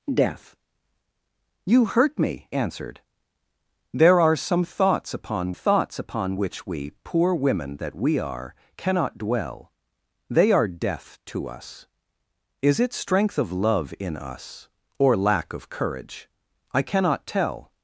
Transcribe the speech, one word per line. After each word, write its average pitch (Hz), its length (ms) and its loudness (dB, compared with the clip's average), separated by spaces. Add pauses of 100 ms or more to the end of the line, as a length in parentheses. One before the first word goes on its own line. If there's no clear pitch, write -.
(100)
"Death." 117 440 0 (1080)
"You 233 220 4
hurt 262 320 2
me," 80 360 -2
answered. 92 480 -4 (920)
"There 170 300 6
are 160 160 4
some 180 280 0
thoughts - 500 -2
upon 92 400 -4
thoughts - 480 0
upon 95 380 -4
which 95 280 -4
we, 73 260 -6 (120)
poor 175 320 0
women 98 420 0
that 76 160 -4
we 127 260 0
are, 65 360 -6 (220)
cannot 185 400 -2
dwell; 92 560 -4 (560)
they 180 240 4
are 127 160 4
death 87 560 -6
to 73 240 -6
us. - 380 -16 (720)
Is 143 180 2
it 247 140 0
strength 202 440 0
of 107 140 -2
love 92 480 0
in 87 160 -4
us, - 540 -12 (280)
or 131 200 4
lack 98 340 0
of - 180 -10
courage? - 600 -8 (420)
I 135 120 0
cannot 185 440 0
tell. 85 460 -4 (100)